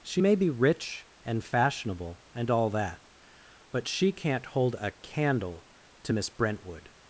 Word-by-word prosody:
She 185 - -1
may 200 +3 +7
be 190 -4 +3
rich 135 +5 +1 0.2
and 115 -1 -2
fashionable 100 -9 0
and 120 0 -3
all 115 -2 +4
that, 105 -4 -3 0.7
but - - -3
she 190 +1 +3
can't 140 -9 -2
hold 125 -2 +1
a 105 -2 -4
candle 115 - -2 0.4
to - - 0
Miss 105 -3 +1
Brentwood! 105 -7 -4
120 Hz, 150 wpm, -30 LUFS, 105-140 Hz, 0.7 s, may